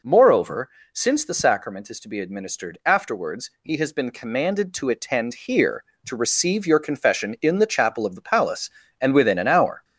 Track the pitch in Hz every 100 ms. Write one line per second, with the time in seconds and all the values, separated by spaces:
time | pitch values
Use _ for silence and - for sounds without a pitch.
0 | 123 190 254 113 85 87 131 _ _ -
1 | 240 294 - - 139 101 - 98 101 113
2 | 110 107 92 98 95 - 90 82 156 196
3 | - 101 80 82 - _ - 151 151 151
4 | 127 - 117 120 165 202 190 - 135 113
5 | - 123 117 - - 247 87 - _ _
6 | - 117 117 - 175 208 185 156 156 139
7 | 117 92 104 113 151 190 214 - 113 -
8 | 104 92 - 220 107 - - _ _ _
9 | 131 139 113 90 110 175 127 - _